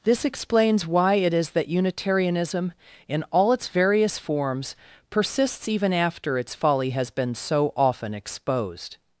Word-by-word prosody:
This 235 +5 +2
explains 220 - +2
why 180 +4 +4
it 180 -4 +2
is 165 -2 0
that 165 -4 0
Unitarianism 180 0 0 0.3
in 150 +3 -2
all 195 +8 +5
its 255 - -2
various 200 +4 +3
forms 135 -3 -4 0.3
persists 225 +6 0
even 205 -3 0
after 170 -5 0
its 125 - -5
folly 135 -4 +1
has 130 -2 -3
been 125 -1 -3
so 145 +4 0
often 125 -5 +1
exposed. 105 -2 -6
170 Hz, 145 wpm, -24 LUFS, 135-200 Hz, 0.3 s, all